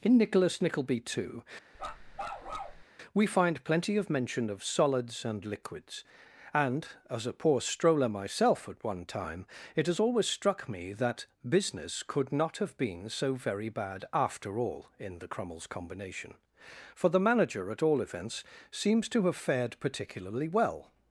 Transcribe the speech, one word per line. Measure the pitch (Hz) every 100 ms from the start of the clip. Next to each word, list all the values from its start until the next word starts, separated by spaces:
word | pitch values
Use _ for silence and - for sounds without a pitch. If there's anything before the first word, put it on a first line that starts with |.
In | 202 247
Nicholas | 214 190 180 -
Nickleby, | 170 - 131 120
too, | - - 101 113 - - - - - - - - - - - - - - - - - 196
we | 208
find | - 175 147
plenty | - 160 190 208
of | -
mention | 147 117 - 110
of | 101
solids | - - 147 131 120 - 117
and | 107
liquids; | 104 104 - 80 - - - - - - -
and | 151 139 135 - - -
as | 120 117
a |
poor | - 160 127
stroller | - - 170 156 123
myself | 101 98 - 240 190 -
at | 92
one | 117 92 87
time, | 107 85 85 - - - -
it | 156
has | 175
always | 220 240 175
struck | - 202 190 -
me | 92 90
that | 104 123 - - _
"business" | 127 170 190 92 82 -
could | - 143 127
not | 143 160 -
have | 202 -
been | 123 85 104
so | - 139
very | 131 123 101 110
bad, | 113 98 95 -
after | 165 123 - 104 104
all, | 113 71 - _
in | 101 87
the | 87
Crummles | - 90 82 -
Combination; | - 85 92 95 - - - _ _ - - -
for | - 175
the | 185
manager, | 202 240 156 107 92
at | 110
all | 160 143
events, | 98 87 104 - - - -
seems | - 208 226 -
to | 240 185
have | 151
fared | - 131 120 -
particularly | 143 - 107 - 92 113 160
well. | 196 170 78 - _ _